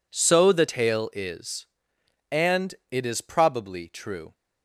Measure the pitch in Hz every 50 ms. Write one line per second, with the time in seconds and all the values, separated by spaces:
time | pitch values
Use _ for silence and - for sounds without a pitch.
0 | _ _ - - - - 175 165 180 196 196 165 156 - - 127 117 113 110 110
1 | 110 - _ 101 98 90 85 - - - - - - _ _ _ _ _ _ _
2 | _ _ _ _ _ _ 147 151 165 180 180 185 185 190 - _ _ _ - 131
3 | 123 120 113 - - _ - 170 165 160 131 120 101 98 92 90 85 82 - -
4 | - 110 98 85 80 82 _ _ _ _ _ _